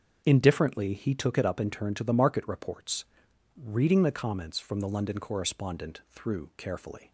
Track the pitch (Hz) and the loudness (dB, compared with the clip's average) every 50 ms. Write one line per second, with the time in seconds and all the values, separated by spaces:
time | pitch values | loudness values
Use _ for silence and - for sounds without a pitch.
0 | _ _ _ _ _ 151 143 131 - 135 - - 165 127 - 113 101 95 101 - | _ _ _ _ _ 6 6 8 8 8 6 8 0 0 0 -2 -4 -4 -4 -2
1 | - 139 135 - - 131 - 139 117 95 92 - 107 104 - - 107 104 101 - | -2 -4 -2 0 -2 0 0 2 0 0 0 -2 -4 -4 -4 -4 -4 -4 -4 -4
2 | 113 120 117 120 127 143 - 104 - - 92 - - - - - _ - - - | -2 0 4 4 4 4 2 0 -4 -4 -10 -8 -8 -10 -10 -10 _ -8 -8 -8
3 | - _ _ _ _ _ _ _ _ _ _ 202 139 110 104 117 135 165 190 190 | -10 _ _ _ _ _ _ _ _ _ _ -14 -12 -4 0 2 2 4 4 4
4 | 185 147 - - - 117 101 92 82 80 - - - - 107 101 98 98 101 104 | 4 2 0 -2 -4 -4 -4 -4 -6 -8 -10 -12 -8 -6 -4 -4 -2 -2 -2 -2
5 | 101 98 101 104 - - 110 98 90 - - - 101 95 87 80 78 80 80 - | -2 -2 -4 -6 -6 -6 -6 -4 -4 -4 -6 -6 -6 -6 -6 -6 -8 -12 -12 -16
6 | _ _ _ - - 117 107 87 73 71 _ - - 98 90 78 - - 71 - | _ _ _ -8 -6 -4 -4 -4 -6 -12 _ -12 -8 -8 -8 -8 -10 -14 -16 -16
7 | - _ | -18 _